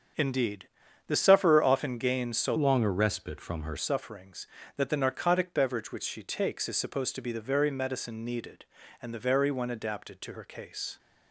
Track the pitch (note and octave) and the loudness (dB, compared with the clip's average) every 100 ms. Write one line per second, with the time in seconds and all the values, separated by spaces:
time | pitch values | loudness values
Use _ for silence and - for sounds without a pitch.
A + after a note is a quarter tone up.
0 | _ - C#3 B2+ A2+ G2+ - _ - _ | _ -2 0 2 0 -2 -14 _ -20 _
1 | - D#3 - G3 F3+ D#3 C3+ C3+ C#3 A#2+ | -4 2 8 8 8 6 6 2 0 -2
2 | B2+ B2+ A#2+ A2+ - B2 C#3+ C3 A2 F#2 | 0 0 -2 -4 -2 2 4 4 4 4
3 | G#2+ - - D2+ - E2+ D2+ D2+ - C3+ | 2 0 -8 -10 -6 -4 -4 -6 -2 -4
4 | - G2+ F#2+ - - - - - C3+ C#3+ | -4 -16 -14 -18 -18 -20 -16 -4 -2 2
5 | C3 - F3 F3 F3+ - C3 B2 - A2 | 0 2 2 2 0 0 0 0 -6 -8
6 | - - G2 - F#3+ - - G#2+ - C#3 | -8 -10 -10 -4 -4 -2 -6 -6 -4 -4
7 | B2+ - A#2+ A2+ A2 C#3+ D3 C3+ C3 B2+ | -4 -6 -6 -6 -2 0 0 -2 -4 -6
8 | - A2+ A#2 A#2+ F#2 F2 - - - - | -8 -8 -6 -6 -8 -18 -20 -20 -20 -14
9 | A#2 A2+ B2 C3+ C#3+ C3 B2 A#2 A2 G#2+ | -10 -4 0 2 2 0 -4 -4 -4 -6
10 | - G2 - G#2+ G2+ - F#2+ - - - | -10 -14 -12 -12 -12 -14 -12 -12 -12 -14
11 | _ _ _ | _ _ _